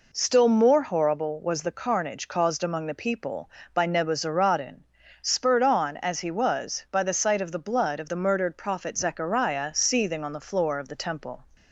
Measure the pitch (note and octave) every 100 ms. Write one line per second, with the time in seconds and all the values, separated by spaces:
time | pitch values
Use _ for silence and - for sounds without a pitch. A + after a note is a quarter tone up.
0 | _ - - B3 A#3+ A3 A#3 D4 C4+ E3+
1 | D3+ D3+ D3+ D3+ E3+ D#3+ E3+ - B3 G#3
2 | D#3 G#2+ - F3 E3+ D#3 F3 E3 D#3 D3
3 | A#3 A#3 C#3 F#2 D2 - - - E3+ E3+
4 | D#3+ D#3 D#3+ D#3+ G3 E3 B2+ - _ _
5 | - - - - B3+ B3 B3+ A3 D3 D3
6 | F3+ F3 F3 F3 B3 C#3 B2 - - F#3+
7 | F#3 F3+ G#3+ G#3 F3+ E3+ F3+ B3 F3 D3
8 | D3+ F3 F#3+ F#3+ F3+ - G3+ F#3 E3 -
9 | F3 - E3 A3+ A3+ C#3 D3 - - B3
10 | G3+ D#3+ D3 D3 - F#3+ D#3+ C#3+ C3+ D3
11 | F3 D#3+ B2+ B2 - _ _